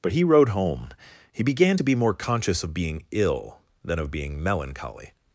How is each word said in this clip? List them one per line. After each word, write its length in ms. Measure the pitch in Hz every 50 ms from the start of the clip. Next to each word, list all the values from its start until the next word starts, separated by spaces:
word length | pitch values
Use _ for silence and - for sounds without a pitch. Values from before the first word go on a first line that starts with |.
But 120 | - 90 90
he 100 | 160 180
rode 260 | 170 156 151 143 120
home, 400 | 98 98 95 85 71 62 60 - - _ - - - - - _
he 120 | _ - 110
began 340 | 135 135 135 180 185 196
to 100 | 185 131
be 120 | 135 131
more 180 | 120 117 113 95
conscious 500 | - - - 120 117 - - 90 - -
of 100 | 80 78
being 300 | 90 87 80 78 78 - _
ill, 460 | - 104 104 85 69 - 50 - - - _ _ _ _ -
than 140 | - 85 80
of 140 | 76 71
being 300 | 78 76 71 71 71 73
melancholy. 680 | 80 95 101 82 69 67 67 - - 60 52 50 - - _ _ _ _